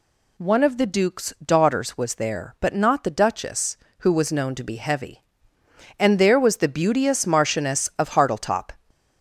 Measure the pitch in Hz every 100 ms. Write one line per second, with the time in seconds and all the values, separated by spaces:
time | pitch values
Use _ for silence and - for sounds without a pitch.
0 | _ _ _ _ 175 220 285 240 247 196
1 | 180 - - - - 165 156 120 120 -
2 | 120 - 110 101 - _ 190 202 214 277
3 | 180 151 208 - - - - - _ _
4 | 190 160 151 147 131 131 117 113 151 143
5 | 143 - _ _ _ _ _ _ - -
6 | 202 202 190 262 247 - 151 139 175 247
7 | 269 262 180 160 147 160 139 139 - -
8 | 156 - 135 107 - 92 - - _ _
9 | _ _